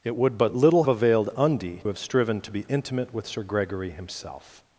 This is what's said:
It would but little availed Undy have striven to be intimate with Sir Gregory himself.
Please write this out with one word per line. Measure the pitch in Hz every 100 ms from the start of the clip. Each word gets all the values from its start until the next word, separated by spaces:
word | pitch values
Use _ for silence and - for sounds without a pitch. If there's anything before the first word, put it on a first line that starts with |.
It | 117
would | 117 131 107
but | 113
little | 123 151 170 143
availed | 113 117 113 104
Undy | - 147 131 90 87 107
have | 95
striven | - 131 117 107
to | 101
be | 101 -
intimate | 139 - 127 120
with | 117 101
Sir | -
Gregory | 95 104 95 98 95
himself. | 80 92 - 85 69 - - _